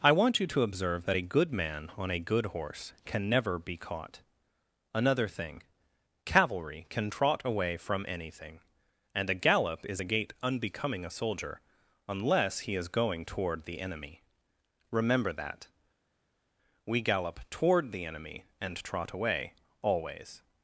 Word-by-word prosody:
I 145 - +12
want 225 +10 +6
you 190 - +1
to 140 - +3
observe 90 -5 -1
that 95 0 +3
a 90 0 -1
good 155 +2 +5
man 80 -6 -3
on 95 -1 -3
a 85 -1 -1
good 110 +3 +2
horse - - -8
can 100 0 -2
never 110 -7 +3
be 90 +1 -7
caught. - - -9 0.7
Another 120 0 +4
thing: 85 - -8 0.6
cavalry 80 -1 +4
can 105 -3 -2
trot 140 +8 +3
away 100 -8 0
from 100 +3 -2
anything, 80 -2 -9 0.5
and 95 0 0
a 90 -1 +1
gallop 80 - +5
is 100 -2 -5
a 95 - -2
gait 110 +2 0
unbecoming 125 -3 -2
a 85 - -8
soldier, 110 -6 -4 0.5
unless 100 -1 +2
he 100 - -3
is 90 -1 -3
going 100 -6 0
toward 80 -1 -3
the 85 +1 -8
enemy. 80 -6 -8 0.7
Remember 115 +2 +3
that. - - -8 1.2
We 115 +1 +2
gallop 95 -6 +1
toward 165 - +4
the 90 -3 -5
enemy, 75 -1 -10
and - - -5
trot - - -5
away, - - 0 0.3
always. - - -2
95 Hz, 150 wpm, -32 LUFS, 85-115 Hz, 1.2 s, I